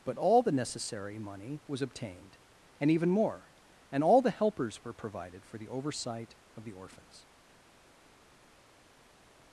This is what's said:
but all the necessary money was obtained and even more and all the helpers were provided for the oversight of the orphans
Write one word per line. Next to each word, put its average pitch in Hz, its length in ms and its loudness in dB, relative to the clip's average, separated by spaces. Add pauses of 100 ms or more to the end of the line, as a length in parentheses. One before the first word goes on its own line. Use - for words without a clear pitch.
but 123 140 -4
all 190 240 6
the 233 100 2
necessary 110 680 -4
money 104 480 -10
was 135 140 -4
obtained 101 560 -8 (420)
and 143 100 4
even 165 200 4
more 180 440 0 (380)
and 139 120 0
all 220 180 8
the 247 100 2
helpers 160 520 -2
were 120 100 -10
provided 95 520 -10
for - 120 -14
the 107 100 -12
oversight 120 720 -8 (200)
of 113 80 -14
the 110 80 -12
orphans - 540 -18 (2250)